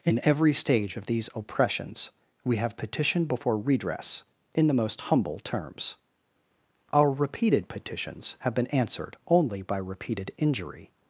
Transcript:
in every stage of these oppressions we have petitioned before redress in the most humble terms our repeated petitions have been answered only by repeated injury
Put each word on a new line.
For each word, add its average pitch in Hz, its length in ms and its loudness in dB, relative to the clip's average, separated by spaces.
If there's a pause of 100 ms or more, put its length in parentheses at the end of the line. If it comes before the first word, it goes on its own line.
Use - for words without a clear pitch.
in 117 200 4
every 151 300 4
stage 110 420 2
of 101 120 -8
these 113 280 -2
oppressions - 760 -2 (340)
we 123 100 2
have 110 220 -2
petitioned 156 500 -2
before 120 320 0
redress 107 640 -2 (320)
in 156 140 4
the 143 40 4
most 113 280 0 (100)
humble 95 300 2
terms - 560 -8 (960)
our 147 180 6
repeated 139 560 2
petitions - 720 -10
have 120 160 -2
been 123 120 0
answered - 520 -2 (100)
only 127 360 2
by 98 160 -4
repeated 95 580 -6
injury 95 540 -2 (200)